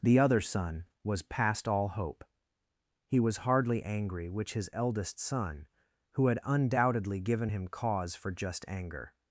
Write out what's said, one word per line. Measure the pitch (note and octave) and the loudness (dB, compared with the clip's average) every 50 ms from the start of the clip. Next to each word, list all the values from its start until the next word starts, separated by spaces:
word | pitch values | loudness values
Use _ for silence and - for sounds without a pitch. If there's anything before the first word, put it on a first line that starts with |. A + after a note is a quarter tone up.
| - | 6
The | A#2 A#2+ | 8 8
other | B2+ C#3 C3+ B2+ G#2+ | 8 8 6 4 4
son | - - - G2+ F2+ E2 D#2+ D#2+ E2+ _ _ _ _ | 2 0 -2 -2 -2 -2 -4 -8 -10 _ _ _ _
was | G#2 G#2 F#2 | -2 -2 -2
past | - _ - - A#2 G#2+ G#2+ - - | -4 _ -2 0 2 2 0 0 -2
all | A#2 G#2 G2+ G2+ F#2+ | 0 0 0 0 -2
hope. | F2 G#2+ F#2+ D2+ - _ - _ _ _ _ _ _ _ _ _ _ _ _ _ _ _ _ | -2 -4 -4 -6 -6 _ -18 _ _ _ _ _ _ _ _ _ _ _ _ _ _ _ _
He | _ - B2+ | _ 2 4
was | A2+ A2+ G#2 | 4 4 0
hardly | - - B2+ B2+ C3 B2+ A#2 A#2 A2+ | 0 0 2 4 4 4 2 -2 -2
angry | - F#2+ G#2 G#2 G#2 G2 F2+ F2 E2+ F2 | -2 -4 -4 -2 -2 -2 -4 -6 -6 -4
which | F#2 G#2+ G#2+ - - | -4 -4 -6 -4 -4
his | A#2 F#2+ E2+ | -4 -6 -4
eldest | - A2 A#2+ B2 A2+ G#2 F#2+ - - - | -4 -2 -2 0 0 -2 -4 -4 -6 -8
son, | - - C#3 B2+ G#2 E2+ D2+ D2 D2 _ _ _ _ _ _ _ _ _ | -6 -4 -2 -2 -2 -4 -6 -10 -14 _ _ _ _ _ _ _ _ _
who | _ - C3 | _ 2 2
had | B2+ A#2 - - | 2 2 0 0
undoubtedly | - C#3 C#3+ C#3 A#2+ C3 B2+ B2 B2+ A#2 A2+ G2 G2+ G2 F#2+ | 0 2 2 2 2 4 4 4 4 2 0 -2 -2 -4 -2
given | F#2 A2 A#2 A2+ A#2 A2 | 0 0 0 0 0 -2
him | G#2 G2+ F#2 | -2 -4 -4
cause | F2+ - - - A#2 G#2 F#2+ F2+ F2 - | -6 -6 -4 -2 0 0 0 -2 -4 -8
for | - - G2 | -8 -6 -8
just | F2+ - G2+ F#2 F2 - - | -6 -4 -6 -6 -6 -6 -8
anger. | - F#2+ F#2+ F2+ E2+ D#2+ C#2 A1+ - _ _ _ _ | -8 -8 -8 -8 -8 -8 -10 -12 -14 _ _ _ _